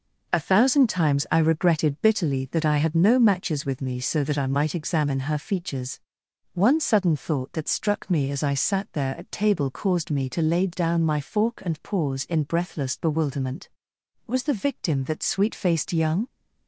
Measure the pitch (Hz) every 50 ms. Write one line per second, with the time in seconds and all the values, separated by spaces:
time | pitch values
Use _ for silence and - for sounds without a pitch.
0 | _ _ _ _ _ _ - 180 - - 190 202 247 269 - 294 269 214 - 175
1 | 165 151 139 143 - - - 165 156 160 160 - - 180 160 - - 151 143 _
2 | - 214 214 - 180 147 139 131 131 - - 165 151 156 151 147 151 156 156 165
3 | 175 208 247 262 240 214 190 175 - - 160 139 - 139 131 - 131 131 123 123
4 | 123 - - 156 143 147 143 147 135 131 135 143 151 156 - 160 151 - - 160
5 | 147 143 135 135 131 147 151 147 - - 202 175 - - 143 131 127 131 - -
6 | _ _ _ _ _ _ _ _ _ _ _ 175 185 233 294 320 - - 226 202
7 | - 175 156 - - - 156 135 127 - - 165 - - - - - 208 202 _
8 | - - 180 151 135 135 143 135 156 143 139 135 - - 202 190 208 _ - 147
9 | 139 131 131 - 180 _ - - 202 214 202 - 143 131 _ - - 196 180 175
10 | - - 147 139 131 127 - 175 160 156 165 175 190 180 - - 170 165 170 165
11 | 165 160 151 147 143 - - 208 220 233 - - - 180 156 - - - 214 185
12 | 156 139 135 135 - - 170 160 147 _ 165 170 180 - - 151 139 131 - _
13 | - 160 147 160 156 143 131 139 131 131 127 - - _ _ _ _ _ _ _
14 | _ _ _ _ _ - 247 254 - - 262 196 - 285 - _ - - 147 135
15 | 131 135 156 - - - - - 202 220 - - - 180 165 160 - - 175 160
16 | 160 156 156 185 240 _ _ _ _ _ _ _ _